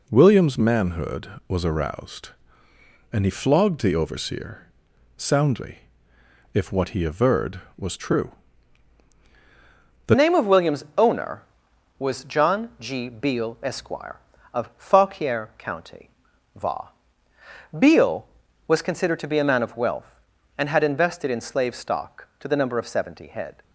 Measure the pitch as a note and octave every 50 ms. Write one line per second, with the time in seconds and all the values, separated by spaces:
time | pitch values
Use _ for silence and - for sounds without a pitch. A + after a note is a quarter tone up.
0 | _ _ - A2+ D#3+ G3 G#3+ G3 F3 D3 A#2+ - G#2+ A2+ A#2+ A2+ F#2+ F2+ E2+ E2+
1 | D2 - - D#2 - - - - _ _ F#2+ F2 E2+ E2 D#2 D#2 D2 - - -
2 | - - - - - - - _ _ _ _ _ _ _ _ _ - - _ _
3 | _ _ - G#2+ G2 F#2+ - - - C3 C#3 E3 G#3 G#3 E3 C3+ - G2 D#2+ E2
4 | D#2 C#2+ B1+ - - - - - - - - - - _ _ _ _ _ _ _
5 | _ _ _ - - - D3 C#3+ D3+ D3 B2 - - - - - _ _ _ _
6 | _ _ _ _ _ _ _ _ _ _ _ G#2+ F2+ - G2 F#2+ F2 - - F#2
7 | E2 D#2 D#2+ F#2+ A#2+ C3 A2+ C#2 G#1+ D2+ F#2+ F#2 - - _ - G2 F2+ - -
8 | - - - D3 - - - _ _ _ _ _ _ _ _ _ _ _ _ _
9 | _ _ _ _ _ _ _ _ _ _ _ _ _ _ _ _ _ _ _ _
10 | _ - G#3+ B3 D4 E4 F4 E4+ A#3 G3 F#3+ F#3 F3 D#3+ D3 C#3 - - _ -
11 | A3 A#3+ D#3 F#2 - - - G#2 _ _ _ _ _ _ _ _ _ _ _ _
12 | C3+ C3+ B2 - - C#3 - D#3 D3 E3+ F#3+ G#3+ A3+ A#3 - - A#2 A#2 C3+ B2+
13 | A#2+ B2+ A#2+ G#2+ C#3 C#3+ B2+ A#2 A2+ A2+ A2+ - - C3 A#2 - - - D#2+ -
14 | - - - - _ _ _ _ _ - - B2 A2+ - _ _ - - - F#3+
15 | G3 F#3+ - - D#3+ C3+ A#2+ A2+ G#2+ G#2+ _ - - A2+ F2+ E2 E2 - - -
16 | - _ _ _ _ _ _ _ _ _ _ - - F2+ - - - - _ _
17 | _ _ _ _ _ _ _ _ - - - - - _ - D#3 A3 D4 E4 B3+
18 | C3 F#2 D#2+ G2 - _ _ _ _ _ _ _ _ - D#3+ D#3 - - E3 -
19 | F#3+ E3+ E3 D#3 - C#3+ D3+ D3 C#3+ C#3+ C3 B2 A#2+ - - A2+ A#2+ A2+ C#2 B1+
20 | - - _ _ _ _ _ _ _ _ _ - C#3+ C#3+ D#3 D#3 D3+ D3 C#3+ C3+
21 | E3+ F3 E3+ - - C3+ B2 A2+ - - - C#3+ B2+ B2 A2+ - - - G#2 D2+
22 | - - _ - - _ _ _ - C3+ D3 C#3+ C3+ B2+ B2 A#2 G#2+ - - A2
23 | - F2 D#2+ - D#2+ D2+ - A2+ E2+ D2 - - _ _